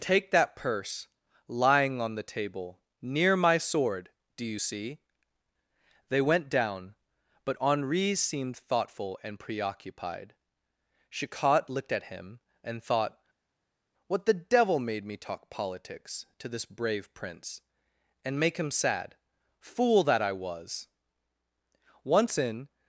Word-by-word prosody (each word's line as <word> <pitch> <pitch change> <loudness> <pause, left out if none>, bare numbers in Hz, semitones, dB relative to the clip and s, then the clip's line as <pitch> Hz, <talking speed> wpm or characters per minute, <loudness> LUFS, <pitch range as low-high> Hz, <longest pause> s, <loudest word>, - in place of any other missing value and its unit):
"Take 195 +1 +3
that - - +5
purse - - -4 0.4
lying 135 0 +4
on 115 -1 -3
the 105 - -5
table, 90 -4 -7 0.2
near 160 +10 +4
my 170 -2 +6
sword, 140 - 0 0.3
do 120 - -6
you 110 -2 -5
see?" 105 +8 -3 1.1
They 135 +1 +3
went 155 0 +3
down, 95 -1 -1 0.5
but 135 - -2
Henri 145 +8 +2
seemed 135 -9 0
thoughtful 95 -1 -3
and 105 -2 -10
preoccupied. 100 -3 -7 0.7
Chicot - - +2
looked - - -6
at - - -1
him, 105 +7 -14 0.2
and 115 -1 -8
thought, 110 -3 0 0.9
"What 195 +1 -2
the 220 - +6
devil 190 - +4
made 110 -4 -4
me 105 0 -8
talk - - -10
politics 90 -1 -8
to - - -8
this 115 -1 -5
brave 110 -4 -4
prince, - - -9 0.6
and 135 +2 -3
make 165 +1 +3
him 155 -5 -2
sad? - - +2 0.4
Fool 230 -6 +4
that 115 - +4
I 100 - +1
was!" 90 -3 -7 1.2
Once 205 - +4
in 125 +3 -2
125 Hz, 130 wpm, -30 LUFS, 105-165 Hz, 1.2 s, my